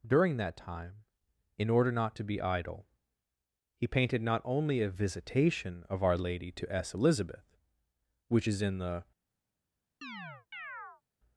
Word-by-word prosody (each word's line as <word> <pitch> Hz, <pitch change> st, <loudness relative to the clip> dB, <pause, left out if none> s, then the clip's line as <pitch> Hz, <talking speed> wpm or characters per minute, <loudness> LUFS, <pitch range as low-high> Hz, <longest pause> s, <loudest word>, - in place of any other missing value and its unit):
During 150 Hz, +5 st, +5 dB
that 105 Hz, -4 st, -3 dB
time, 90 Hz, +4 st, -12 dB, 0.5 s
in 105 Hz, +1 st, -1 dB
order 120 Hz, +2 st, +5 dB
not 115 Hz, -2 st, -1 dB
to 115 Hz, -, -6 dB
be 105 Hz, -1 st, -4 dB
idle, 90 Hz, -1 st, -3 dB, 0.9 s
he 120 Hz, -, -2 dB
painted 125 Hz, -1 st, +2 dB
not 115 Hz, 0 st, +1 dB
only 135 Hz, 0 st, +1 dB
a 105 Hz, -, +1 dB
Visitation 100 Hz, -, 0 dB
of 95 Hz, -1 st, -4 dB
Our 90 Hz, -2 st, +4 dB
Lady 90 Hz, 0 st, -4 dB
to -, -, -8 dB
S. 95 Hz, -2 st, -3 dB
Elizabeth, 115 Hz, -, +2 dB, 0.8 s
which 115 Hz, -1 st, +3 dB
is 105 Hz, -1 st, 0 dB
in 100 Hz, -2 st, 0 dB
the 90 Hz, 0 st, -5 dB
105 Hz, 130 wpm, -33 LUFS, 90-120 Hz, 0.9 s, During